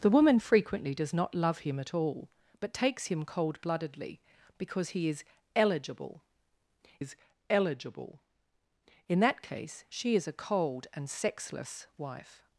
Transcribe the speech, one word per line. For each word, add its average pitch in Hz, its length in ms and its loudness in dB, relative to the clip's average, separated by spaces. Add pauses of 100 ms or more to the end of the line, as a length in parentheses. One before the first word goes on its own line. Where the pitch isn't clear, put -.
The 214 80 6
woman 277 300 8
frequently 202 560 2
does 151 180 -2
not 175 220 0
love 170 240 2
him 139 200 -4
at - 140 -8
all, 160 340 -2 (320)
but 208 140 -6
takes - 340 0
him 160 160 -2
cold 156 380 -4
bloodedly 160 580 -6 (380)
because 185 320 -4
he 170 180 -2
is 151 160 -2 (320)
"eligible 165 680 0 (760)
is 139 180 -10 (340)
eligible"; 160 720 -2 (880)
in 175 120 4
that 247 200 2
case - 480 -12
she 240 260 -2
is 175 120 2
a 151 60 -8
cold 151 600 -2
and 143 160 -8
"sexless" - 800 -6 (100)
wife. - 460 -14 (160)